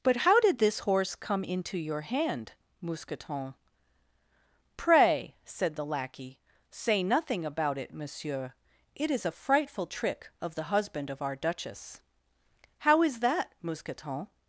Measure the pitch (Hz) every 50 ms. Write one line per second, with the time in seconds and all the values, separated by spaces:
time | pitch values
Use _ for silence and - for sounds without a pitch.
0 | _ 262 247 240 - 349 403 466 453 403 277 - 214 208 - - - 208 190 190
1 | 190 - - _ - - 208 190 190 - 185 185 175 - - 180 156 151 156 151
2 | 151 160 233 277 330 294 170 123 110 - - _ _ _ _ _ 175 170 165 156
3 | - - 147 135 - - 151 139 135 131 131 _ _ _ _ _ _ _ _ _
4 | _ _ _ _ _ _ _ _ _ _ _ _ _ _ _ - - 339 339 302
5 | 247 190 156 135 - - _ _ _ - - - 196 165 151 156 147 147 156 139
6 | 131 127 - - 131 131 131 _ _ _ _ _ _ _ - - - 240 214 196
7 | 180 185 226 311 330 - 247 180 160 151 143 - 156 147 139 139 131 - 135 156
8 | 151 139 - - - 151 139 135 131 123 - _ _ _ _ _ _ _ _ -
9 | 294 311 294 226 - 175 - - - - 269 294 294 - - - 180 - - -
10 | - 196 - _ - - _ _ - 170 156 - 156 151 202 208 202 - - 151
11 | 143 139 135 - 143 139 139 131 - 160 170 - - 131 98 - - - - -
12 | _ _ _ _ _ _ _ _ _ _ _ _ - _ _ _ - 302 302 320
13 | 339 311 247 226 240 240 302 359 - - _ _ - 170 160 151 - - 135 -
14 | - 156 135 139 190 - _ _ _